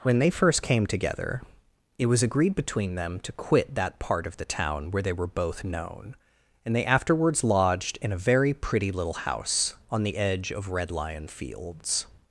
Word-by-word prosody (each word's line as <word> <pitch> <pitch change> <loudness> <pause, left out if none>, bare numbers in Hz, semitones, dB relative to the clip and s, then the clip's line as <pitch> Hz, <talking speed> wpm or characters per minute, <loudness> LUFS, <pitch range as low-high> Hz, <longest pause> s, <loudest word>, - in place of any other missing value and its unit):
When 125 -2 +4
they 165 - +6
first 180 -2 +4
came 115 -7 +2
together - - -3 0.6
it 125 - +3
was 120 +1 +5
agreed 150 - +3
between 105 -10 -2
them 90 0 -5
to - - -9
quit - - +1
that - - -2
part - - -2
of - - -9
the - - -8
town 75 +2 -3
where 100 +1 -1
they 95 -2 -1
were 90 0 -4
both 90 -2 -4
known, 85 -4 -8 0.5
and 115 - 0
they 120 - +2
afterwards 160 +5 +4
lodged 95 -4 +2
in 115 - -3
a 95 - -3
very 130 +9 +4
pretty 110 -7 -1
little 90 -3 -4
house - - 0 0.2
on 110 - 0
the 105 -1 -2
edge 95 -2 -1
of 100 -2 -7
Red 90 -1 -3
Lion 80 -2 -6
Fields. 85 -1 -4
100 Hz, 190 wpm, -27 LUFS, 90-125 Hz, 0.6 s, they